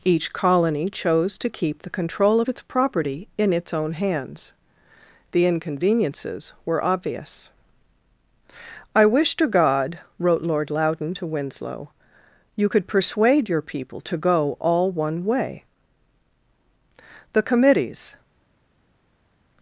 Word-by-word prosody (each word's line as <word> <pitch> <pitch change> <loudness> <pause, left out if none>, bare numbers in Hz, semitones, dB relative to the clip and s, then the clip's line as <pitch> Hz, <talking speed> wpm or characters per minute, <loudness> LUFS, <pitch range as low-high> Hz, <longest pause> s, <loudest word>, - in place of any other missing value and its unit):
Each 175 -3 +1
colony 170 -2 +2
chose 180 0 0
to 240 - -3
keep 160 -8 -4
the - - -10
control 200 +6 +2
of 230 - 0
its 255 - -4
property 180 - -1
in 210 -2 +2
its 170 0 -2
own 155 0 -2
hands. 165 -5 -4 0.8
The 175 0 +4
inconveniences 170 0 -1
were 165 - 0
obvious: 185 0 -3 1.5
"I 215 - +8
wish 265 +9 +4
to 320 - +2
God," 160 -4 +2 0.2
wrote 175 -1 +2
Lord 150 -2 -2
Loudon 155 +2 -1
to 185 -1 -7
Winslow, 145 -5 -7 0.6
"you 205 0 +2
could 210 -3 +1
persuade 220 +6 +3
your 160 -4 0
people 135 -4 -9
to 175 - -5
go 160 -3 +1
all 175 +3 +2
one 160 +1 -3
way." 235 +5 -2 1.7
The 215 - +4
committees 255 +4 +2
175 Hz, 120 wpm, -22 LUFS, 155-205 Hz, 1.7 s, I